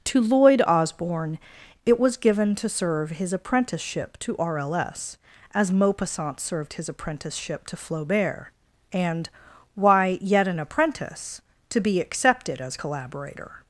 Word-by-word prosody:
To 265 - +3
Lloyd 265 +3 +7
Osbourne 165 -1 0 0.5
it 235 +1 +5
was 255 -1 +3
given 210 -3 +3
to 220 +2 -3
serve 165 -6 -2
his 185 +3 -5
apprenticeship 195 -1 -2
to 230 -2 -5
R. 165 -2 -2
L. 145 +4 -4
S., 175 - -5 0.4
as 205 -2 +2
Maupassant 190 -7 0
served 155 -5 -5
his 170 - -8
apprenticeship 155 0 -8
to 180 - -9
Flaubert, 165 +6 -2 0.5
and, 165 -3 -2 0.5
why 195 -2 +5
yet 195 0 +3
an 180 -4 -2
apprentice, 305 - -3 0.3
to 235 - +1
be 200 -4 +1
accepted 255 - +1
as 130 0 -7
collaborator. 140 -1 -9
185 Hz, 135 wpm, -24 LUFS, 160-210 Hz, 0.5 s, Lloyd